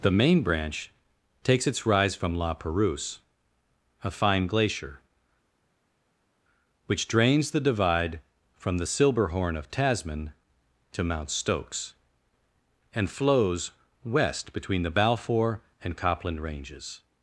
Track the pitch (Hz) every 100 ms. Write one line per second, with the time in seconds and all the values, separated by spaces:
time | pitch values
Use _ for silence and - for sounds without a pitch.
0 | 101 95 135 175 92 80 78 - - _
1 | _ _ _ _ - 127 143 120 113 98
2 | 98 - 90 85 82 80 80 87 104 71
3 | - - _ _ _ _ _ _ _ _
4 | 101 - 104 95 90 107 107 - 69 71
5 | _ _ _ _ _ _ _ _ _ _
6 | _ _ _ _ _ _ _ _ - 101
7 | - 113 120 143 147 156 135 110 90 85
8 | 85 80 _ _ _ _ 101 90 85 -
9 | 143 117 92 92 90 80 - - 139 120
10 | 80 76 76 - _ _ _ _ _ -
11 | 85 80 76 - - 82 - - - _
12 | _ _ _ _ _ _ _ _ _ 117
13 | 95 - 139 139 98 87 - _ _ _
14 | 117 135 95 - - - - 92 85 85
15 | 107 117 - 117 113 107 _ _ 90 80
16 | 90 87 90 80 80 73 69 69 - -
17 | _ _